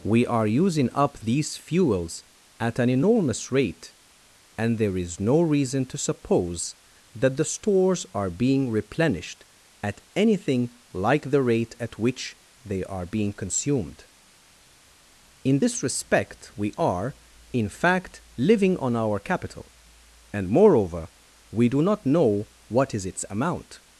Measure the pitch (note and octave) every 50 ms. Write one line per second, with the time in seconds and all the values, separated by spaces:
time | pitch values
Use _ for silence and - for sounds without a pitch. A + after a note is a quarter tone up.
0 | - G2 A2 A#2 A#2+ - A#2+ A2+ A2 G#2+ A2 C3 F#3 G3 D#3+ D#3 B2+ A2 - C#3
1 | C#3+ C#3+ - - - A2 A#2+ D3+ C#3+ - - - - - D#3 F3+ F#3+ C3+ G2+ F2+
2 | E2+ E2 - - - _ _ _ _ _ _ _ A2+ A#2 - - A#2+ A#2+ B2+ C3
3 | D3+ G3+ A#3+ A#3 F3+ C3 A2 - - - B2 C3+ C3+ F2+ D#2 - - - _ _
4 | _ _ _ _ _ _ _ _ _ _ _ - A2+ A#2 A#2 G#2+ A2 G2+ F#2 F#2
5 | F2+ E2+ E2+ - G2 G#2+ C3+ E3 F3 D#3+ D3 C#3+ C#3 B2 C3 C3+ B2+ - - D3
6 | - - C#3+ - - - G3+ C#3 F#2 F2 F2 E2+ - - - _ _ _ _ -
7 | _ _ - A2 B2+ C3 C3+ C#3+ D#3 - - - - G#3+ G3 F#3+ F#3 F#3 F#3 E3+
8 | - - - G#2 G2+ F#2+ E2+ F#2 A#2+ C3 C3+ C3+ C3+ B2 A2 G#2+ - - - -
9 | D#3+ D#3 G2+ E2+ - - - _ - _ _ _ _ _ _ _ - G#2 G2+ -
10 | _ _ _ D#3+ G#3 A#3 G#3+ F3+ - - C3+ B2 B2 A#2+ - - _ _ - F#2
11 | F#2+ A2+ C#3 D3+ - C3+ C3 C#3 C3 A#2+ A#2 A#2 A#2 - - - A#2+ A2 - -
12 | G#2+ B2 B2+ - - - - _ _ _ _ - - G2+ G2+ F#2+ F2+ - F#2+ F#2
13 | F2+ F2+ - G#2+ G#2 G2+ G2+ - G#2 F#2+ - - - C#3+ C#3+ B2+ F2+ C#2 - -
14 | - - _ _ _ _ _ _ _ _ _ _ _ _ _ _ _ _ _ _
15 | _ _ - _ - _ _ _ _ C3 C#3 C#3 A#3+ B3 - - - B2 - -
16 | - - - C#3 G2+ - - - - - - - G#3 G3+ - - E3+ C3+ F#2+ F2+
17 | G2 C3+ - - - - - - - - - B2 G#2+ G2 - - - F3 F#3 F#3
18 | F#3 - - - - - - - B2 F3+ A#3 G3+ G3+ F#3 F#3 - C3+ B2+ A#2+ A#2
19 | A2+ G#2+ G#2 G2 - - F#3 - - - - - - - - - - - - -
20 | - - - - - - - G#2 F#2+ F2 G#2+ D#3+ G#3 G#3 E3+ A#2 G2 E2+ E2 E2
21 | D#2+ - _ _ _ _ _ _ _ - - G#2+ A#2+ A#2+ B2+ C#3 D#3 G3+ G#3+ G3+
22 | - C3 C#3+ F3 D3+ A2+ G#2 G2+ G#2 - _ _ _ - G#2 B2 C3+ - - G#2+
23 | F2+ F#2 - - - - G2 G#2+ C3+ F3+ D3+ E2 A1+ _ - - _ _ _